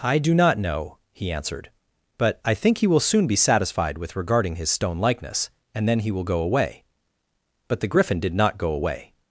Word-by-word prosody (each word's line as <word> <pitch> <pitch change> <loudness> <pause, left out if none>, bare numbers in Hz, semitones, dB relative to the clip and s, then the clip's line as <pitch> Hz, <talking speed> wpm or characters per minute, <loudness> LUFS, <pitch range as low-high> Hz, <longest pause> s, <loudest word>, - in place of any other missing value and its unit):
"I 125 +4 +2
do 155 +2 +2
not 170 -4 +5
know," 90 -5 -5
he 90 - -7
answered, 75 -2 -7 0.5
"but - - 0
I 110 - +1
think 220 - +2
he 215 - +3
will 165 -5 +5
soon 210 +3 +3
be 100 - 0
satisfied 95 -6 +2
with 85 -1 -10
regarding 95 -1 0
his 80 -2 -1
stone 90 -6 -1
likeness, 120 +5 -1 0.2
and 110 0 -2
then 115 0 +2
he 110 0 -3
will 95 -3 -3
go 85 -1 -2
away." 85 +2 -1 0.8
But - - -3
the - - -1
Griffin - - +2
did 85 +1 -3
not 105 0 +2
go 85 - -2
away. 75 -1 -5
100 Hz, 205 wpm, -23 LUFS, 85-120 Hz, 0.8 s, not